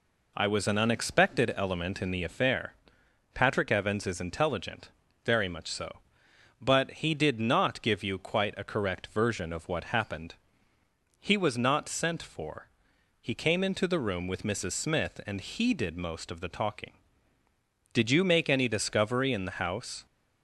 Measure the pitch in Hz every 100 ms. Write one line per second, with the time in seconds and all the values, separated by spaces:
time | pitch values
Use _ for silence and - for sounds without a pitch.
0 | _ _ _ - 104 104 110 104 113 113
1 | - - 190 - 113 - 98 90 87 98
2 | 95 90 85 - 127 107 - _ _ _
3 | _ _ _ - 131 - 151 107 101 101
4 | 101 87 90 - 156 107 - 85 - _
5 | _ _ - 117 95 82 - - - -
6 | _ _ _ _ - _ 117 135 131 -
7 | 156 151 151 117 113 165 170 - 113 101
8 | 98 95 - 113 101 98 101 113 98 90
9 | - 107 117 107 85 82 - 87 - 117
10 | 104 78 82 - _ _ _ _ _ _
11 | _ _ - 202 170 120 123 147 - -
12 | 165 170 - - 78 - - _ _ _
13 | _ _ - 113 156 175 190 185 180 175
14 | 110 90 90 92 107 101 92 - 151 156
15 | 87 - - 101 - - 233 208 90 82
16 | 85 82 - 85 90 - 107 - - _
17 | _ _ _ _ _ _ _ _ _ 123
18 | 113 147 190 170 156 135 123 107 - 107
19 | 107 123 135 110 92 - 90 101 - -
20 | - _ _ _